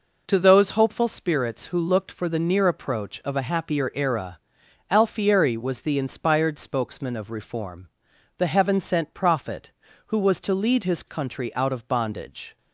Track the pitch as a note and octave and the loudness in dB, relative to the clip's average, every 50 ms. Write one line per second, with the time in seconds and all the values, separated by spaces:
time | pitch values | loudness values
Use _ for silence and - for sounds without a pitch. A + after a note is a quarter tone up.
0 | _ _ _ _ _ - G3+ F#3 F3 F#3+ F#3+ G3+ G3+ - - A3 A3 A3 - - | _ _ _ _ _ 0 0 4 6 8 8 8 6 2 2 2 2 2 2 -2
1 | A#3+ A3 - - _ F3+ D#3+ C#3 B2 A#2 A2+ - - - - F3 E3 E3+ F#3 F#3+ | -2 -2 -2 -4 _ 0 0 0 0 -2 -4 -8 -10 -4 -2 -2 0 2 0 0
2 | - - - - F3+ E3+ E3 D#3+ E3 E3+ F#3 G3+ G3 F#3 D#3+ - - - B2 A2 | 0 -4 -8 -6 -4 -2 -2 0 0 0 2 2 2 2 0 -2 -4 -4 -4 -4
3 | G#2 G2 - - _ C#3 C3+ C#3 B2+ A#2+ E3+ E3 - - D3+ C#3+ C3+ B2 - C#3 | -4 -6 -10 -8 _ -4 -4 -4 -4 -2 -4 -4 -2 -2 -2 -2 -2 -2 -2 -2
4 | C#3+ C3+ B2 G#2+ F#2 F2+ F2 _ _ _ _ _ _ _ _ _ _ _ F3 G#3+ | -2 -2 -2 -2 -4 -8 -12 _ _ _ _ _ _ _ _ _ _ _ 4 4
5 | A3+ A3 - - G3+ G3+ G#3 G3 E3 C3 A#2 A2+ A2 C3 C3 - _ D#3 C#3+ C#3 | 4 2 0 0 2 4 4 4 4 2 0 -2 -2 -4 -6 -4 _ -2 0 0
6 | C3+ C3 - - - D#3+ D#3 D#3 D#3+ D#3+ D3+ - - - - C3+ B2 - - - | -2 -4 -8 -2 0 2 2 4 2 0 -2 -6 -10 -4 -4 -4 -4 -4 -6 -8
7 | C#3 B2+ A#2+ A2+ G#2+ G#2+ A2+ G#2+ - - - A2+ G#2 F2+ F2 F2 F#2 - _ _ | -6 -6 -6 -6 -8 -8 -8 -10 -8 -8 -8 -6 -6 -8 -10 -14 -18 -20 _ _
8 | _ _ _ _ _ _ _ _ F3+ D#3 C#3+ G3 F#3+ G3 G3 G3 - - F#3 E3+ | _ _ _ _ _ _ _ _ -2 2 2 2 2 4 2 0 0 0 -2 -2
9 | D#3 _ _ - - F3+ E3 C#3+ - - G2+ D2 - - _ _ _ _ - _ | -2 _ _ 0 2 2 2 2 -2 -8 -10 -10 -12 -18 _ _ _ _ -20 _
10 | _ _ A3 A3 F#3+ G3 F#3 - - - F#3+ F#3+ G3+ A#3+ B3+ B3 - F3+ F3 - | _ _ -2 2 2 2 2 2 0 -2 -2 0 2 0 0 0 0 -2 -2 -4
11 | - _ - E3 C#3 B2+ - - B2 A2+ - A#2+ C3 C3+ C3 A#2+ _ _ B2+ A#2+ | -4 _ -6 -6 -6 -6 -4 -6 -6 -6 -2 -2 -2 -2 -2 -4 _ _ 0 0
12 | A#2 G#2+ G#2 F#2+ D2 B1+ C#2 - - - - _ _ _ | 0 -2 -4 -8 -10 -12 _ -18 -18 -18 -20 _ _ _